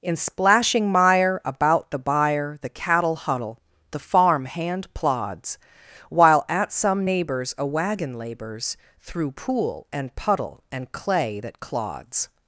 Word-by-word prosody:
In 175 Hz, -2 st, -2 dB
splashing 205 Hz, +5 st, +3 dB
mire 185 Hz, 0 st, +5 dB
about 150 Hz, +5 st, +1 dB
the 145 Hz, -, -4 dB
byre 145 Hz, +1 st, 0 dB
The 130 Hz, -, -8 dB
cattle 170 Hz, +1 st, +1 dB
huddle, 125 Hz, -7 st, -5 dB, 0.3 s
the 150 Hz, -, -7 dB
farm 175 Hz, -4 st, +4 dB
hand 175 Hz, +6 st, -6 dB
plods; -, -, -3 dB, 0.5 s
While 160 Hz, -4 st, +7 dB
at 200 Hz, +4 st, -1 dB
some 195 Hz, -2 st, 0 dB
neighbor's 160 Hz, -9 st, -2 dB
a 140 Hz, -, -3 dB
wagon 165 Hz, 0 st, -3 dB
labors 115 Hz, 0 st, -7 dB, 0.2 s
Through 155 Hz, -5 st, -6 dB
pool 255 Hz, -, -4 dB
and 140 Hz, -3 st, -7 dB
puddle 205 Hz, -2 st, -2 dB
and 130 Hz, -2 st, -9 dB
clay 150 Hz, -, -2 dB
that -, -, -12 dB
clods. -, -, -5 dB
160 Hz, 135 wpm, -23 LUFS, 135-185 Hz, 0.5 s, While